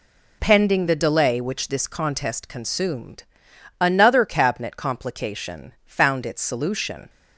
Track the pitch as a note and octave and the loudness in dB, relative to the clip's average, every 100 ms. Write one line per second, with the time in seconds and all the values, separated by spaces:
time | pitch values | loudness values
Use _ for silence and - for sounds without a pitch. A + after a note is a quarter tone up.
0 | _ _ _ _ - G#3 G#3 F#3+ E3+ D#3 | _ _ _ _ 4 4 6 2 2 2
1 | D#3 D#3 C#3 A#2+ B2 C3 - C3+ - - | 2 4 2 0 -4 -8 -6 -6 -6 -6
2 | D#3 C#3 B2+ - - B2+ A2 - F#3 C3 | -6 -4 -6 -8 -12 -12 -8 -4 -4 -6
3 | G#2 - - _ _ - - _ F3+ F#3 | -10 -20 -20 _ _ -20 -20 _ 2 6
4 | A3 B3 G#3+ D#3+ B2+ - A#2 - C#3 B2 | 6 6 2 2 2 2 -10 -6 -6 -6
5 | B2+ - A2 G2+ - E2 F2+ _ _ - | -8 -6 -8 -8 -10 -12 -16 _ _ 2
6 | C#3+ C3+ A#2 - - A#2+ D3+ G#3 - D#2 | 2 2 -8 -8 -8 -4 -4 -4 -6 -10
7 | - _ _ | -16 _ _